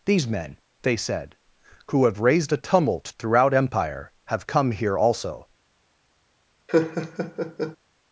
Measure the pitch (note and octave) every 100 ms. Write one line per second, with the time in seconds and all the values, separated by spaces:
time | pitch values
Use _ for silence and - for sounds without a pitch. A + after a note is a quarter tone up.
0 | - G3+ B2 G#2 D2+ C#2+ _ _ C3 A#2
1 | - F#2 D2 _ _ _ _ - - C#3
2 | B2 G2+ A#2 E3 D3 D3 - F#3 C#3 E2+
3 | - - A2+ A#2 C3+ C3 C3 G#2+ D#2+ C#2
4 | C#2+ _ - A2 - D3+ C3 G2 G#2+ G2
5 | A2+ A2+ F#2 A#1 - _ _ _ _ _
6 | _ _ _ _ _ _ - E3 D#3+ E3+
7 | D#3+ - - - D#3+ - D#3+ - _ _
8 | _